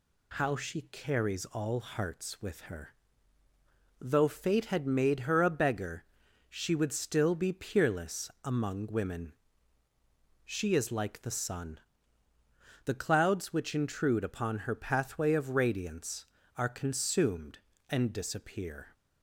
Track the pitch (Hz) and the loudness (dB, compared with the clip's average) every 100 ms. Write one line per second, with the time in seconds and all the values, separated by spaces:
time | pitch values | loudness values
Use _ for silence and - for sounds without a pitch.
0 | _ _ _ - 139 139 - 160 - - | _ _ _ -2 0 0 -4 -8 -10 -12
1 | 143 135 107 95 - 113 107 120 - - | -2 2 2 0 -4 -4 -2 -2 -4 -4
2 | 92 76 - - 98 - - 85 76 _ | -4 -4 -12 -8 -10 -10 -12 -12 -12 _
3 | _ _ _ _ _ _ _ _ _ _ | _ _ _ _ _ _ _ _ _ _
4 | 127 147 147 - 185 214 220 185 135 131 | 2 4 4 2 0 0 2 -2 2 4
5 | 135 143 127 160 175 160 147 107 90 82 | 4 2 2 4 4 4 0 0 -6 -8
6 | _ _ _ _ _ - - 160 151 - | _ _ _ _ _ -8 -2 0 0 -2
7 | - 156 156 170 185 175 - 214 143 92 | 0 2 2 2 -2 -4 2 4 4 2
8 | 82 - - _ 139 123 104 95 107 110 | -6 -10 -10 _ -2 0 0 -2 -2 0
9 | 95 87 82 _ _ _ _ _ _ _ | 0 -4 -8 _ _ _ _ _ _ _
10 | _ _ _ _ - - 214 170 113 113 | _ _ _ _ -10 -4 2 2 2 -2
11 | 104 - 120 - - 87 82 78 _ _ | -2 -4 -8 -6 -4 -6 -8 -12 _ _
12 | _ _ _ _ _ _ - - - 131 | _ _ _ _ _ _ -20 -8 -6 -4
13 | - 156 175 196 - 160 - 151 147 - | 2 4 6 2 0 -4 -2 -2 -2 0
14 | 147 113 95 - 113 110 - 107 - 135 | 2 2 0 -4 -2 -2 -4 -4 0 0
15 | 131 - 151 156 135 131 123 98 87 80 | 0 0 2 2 2 4 4 2 -4 -8
16 | - - - _ _ - 123 - 135 131 | -10 -10 -12 _ _ -2 -2 0 -4 -2
17 | - - 139 87 73 - _ _ _ 135 | 0 4 2 2 -10 -16 _ _ _ 0
18 | 123 98 - 101 - - 87 71 - _ | 0 0 -6 -8 -8 -8 -8 -8 -16 _
19 | _ _ | _ _